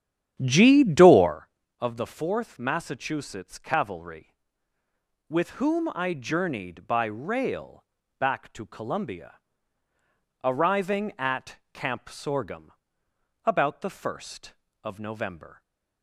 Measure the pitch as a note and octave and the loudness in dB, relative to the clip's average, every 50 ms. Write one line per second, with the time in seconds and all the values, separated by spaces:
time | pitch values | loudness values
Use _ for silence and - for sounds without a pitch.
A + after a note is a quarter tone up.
0 | _ _ _ _ _ _ _ - C3 B2+ B2 E3 A3+ B3+ C#4 C#4+ C#4+ G3 D3+ - | _ _ _ _ _ _ _ -6 -2 2 6 8 8 8 8 8 6 4 8 10
1 | F3+ F3+ C#3+ G2 F2 D#2 D2+ D#2+ - _ _ _ _ _ _ _ B2+ A#2+ A#2 A2+ | 12 12 12 10 8 4 0 -6 -14 _ _ _ _ _ _ _ -6 -6 -4 -6
2 | A2+ - - - D#3 E3+ G3 G3 E3+ - - - A#2+ C3 D3+ E3+ - - C#3+ A#2 | -8 -8 -8 -8 -6 -4 -4 -4 -6 -8 -14 -8 -4 -4 -4 -4 -6 -8 -12 -12
3 | - - D#3 D3 C3 - - G2 F2+ _ - - _ - - D#3+ C3+ G#2 F#2+ E2 | -8 -8 -8 -8 -8 -10 -12 -14 -14 _ -20 -20 _ -2 -2 -2 -2 -4 -8 -12
4 | E2+ E2+ E2 D#2 - _ _ _ _ _ _ _ _ _ _ _ _ _ _ _ | -12 -14 -16 -16 -18 _ _ _ _ _ _ _ _ _ _ _ _ _ _ _
5 | _ _ _ _ _ _ D3 E3+ E3+ - - - A#3+ D4+ E4 E4+ E4 D#4+ - - | _ _ _ _ _ _ -4 -4 -4 -4 -6 -4 -2 0 0 0 -2 -4 -4 -4
6 | F3+ F3+ F3 C#3 A#2 A#2 D3+ E3 F#3+ F3 C3+ G#2+ F#2 F2+ E2 F2+ - - A#2 A#2 | -6 -6 -6 -8 -6 -4 -2 -2 -2 -2 -4 -6 -8 -12 -14 -18 -6 -2 -2 -2
7 | A#2 A2 G#2 A2 C#3 F3+ A3+ C4 C4 F#3+ G2 D#2+ C#2 B1+ C2 - _ _ _ _ | 0 -2 -6 -10 -8 -6 -4 -4 -4 -4 -6 -6 -10 -14 -20 -20 _ _ _ _
8 | _ _ _ _ C3 C3+ B2+ - - - _ - G#2+ - - - A2 A#2 D3+ G3+ | _ _ _ _ -2 -2 -2 -4 -10 -20 _ -16 -16 -16 -12 -12 -8 -6 -6 -6
9 | G#3 B2+ F#2+ E2+ D2 A#1 - _ _ _ _ _ _ _ _ _ _ _ _ _ | -6 -8 -10 -12 -14 -20 -20 _ _ _ _ _ _ _ _ _ _ _ _ _
10 | _ _ _ _ _ _ _ _ - C3 B2+ C3 D#3+ F3+ G3 G3+ F#3+ F3 G#3 G3+ | _ _ _ _ _ _ _ _ -2 -2 0 2 0 0 0 0 -2 -4 -4 -4
11 | G#3 G#3+ - - C3 C3 C3 B2+ _ - - _ _ _ _ - - C3+ B2 A2 | -6 -8 -8 -4 -4 -4 -4 -4 _ -14 -20 _ _ _ _ -8 -6 -6 -6 -8
12 | _ - - - - D3+ C#3+ C#3 A2+ E2+ F2+ D#2+ D#2 D2+ _ _ _ _ _ _ | _ -20 -20 -10 -8 -4 -4 -4 -6 -6 -12 -16 -16 -20 _ _ _ _ _ _
13 | _ _ _ _ _ _ _ _ _ A3+ F#3+ E3+ C#3+ D3 - _ - D3 - - | _ _ _ _ _ _ _ _ _ 0 2 2 0 0 -2 _ -12 -12 -12 -8
14 | - A#2+ E2+ - - - - - - - _ _ _ _ _ _ _ A2 G2 G#2 | -8 -8 -8 -8 -16 -18 -18 -18 -20 -20 _ _ _ _ _ _ _ -12 -10 -10
15 | G#2+ G#2+ A2 G#2+ A#2 G2 F2+ D#2 D2 C#2+ D2+ - _ _ _ _ _ _ _ _ | -10 -10 -6 -6 -8 -8 -8 -14 -20 -20 -20 -20 _ _ _ _ _ _ _ _